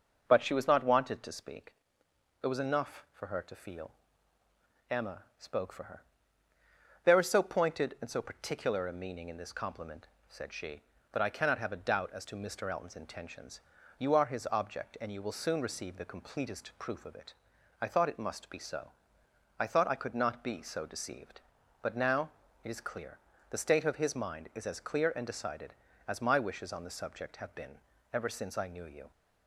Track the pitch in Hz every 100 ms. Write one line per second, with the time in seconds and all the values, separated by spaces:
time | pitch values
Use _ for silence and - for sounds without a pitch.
0 | _ _ _ 120 - 139 127 143 127 127
1 | 131 - - - - - - _ _ _
2 | _ _ _ _ 135 131 135 147 139 -
3 | - - 95 95 - 95 - 85 78 _
4 | _ _ _ _ _ _ _ _ _ 123
5 | 110 87 - _ - 104 92 - - 78
6 | _ _ _ _ _ _ _ _ - -
7 | - 180 180 208 185 - 165 - 139 -
8 | - 127 - - - 151 131 101 90 90
9 | 92 87 85 85 85 - 98 90 80 78
10 | - _ _ - 69 - 80 73 _ _
11 | _ - 104 - 151 120 110 95 104 104
12 | 92 - - 101 101 - 98 87 87 -
13 | 80 - 85 - - - _ - - -
14 | 135 151 139 127 - 110 104 - - -
15 | 110 101 101 - - 160 120 - 95 92
16 | 92 90 - - 120 95 - _ - 98
17 | - - - - _ _ _ _ 110 170
18 | 170 - 104 - - - - 76 69 _
19 | _ _ _ _ _ - 110 165 180 135
20 | 127 120 120 120 127 92 - - 78 -
21 | - 64 - - _ _ _ _ 110 113
22 | 127 135 156 - _ _ 110 117 - 98
23 | 71 - _ _ _ 117 - 156 151 143
24 | 151 127 101 80 80 - 107 85 - 147
25 | 160 - 117 - - 76 78 - _ _
26 | - 101 120 139 104 - 92 92 87 -
27 | 78 - 82 - 90 - 69 69 _ _
28 | _ 120 113 - 98 107 95 87 82 71
29 | 69 _ _ _